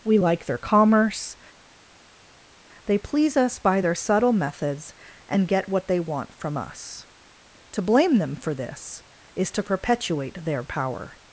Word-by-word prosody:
We 220 0 +5
like 170 -3 +2
their - - -3
commerce, 215 - +4 1.5
they 205 -2 +2
please 295 +6 0
us 250 -2 +2
by 190 -1 +3
their 170 -3 +1
subtle 210 +7 +2
methods, 145 -5 -3 0.3
and 195 -2 +1
get 190 +1 0
what 190 -1 -2
they 180 -1 +1
want 155 -5 -6
from 150 -3 -6
us. - - -11 0.7
To 210 - -3
blame 250 - +5
them 150 -6 -2
for 155 0 -5
this 130 -3 -10 0.3
is 185 0 -1
to 210 - -2
perpetuate 190 - -2
their 145 -6 -3
power. 130 -1 -6
190 Hz, 150 wpm, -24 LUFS, 155-215 Hz, 1.5 s, We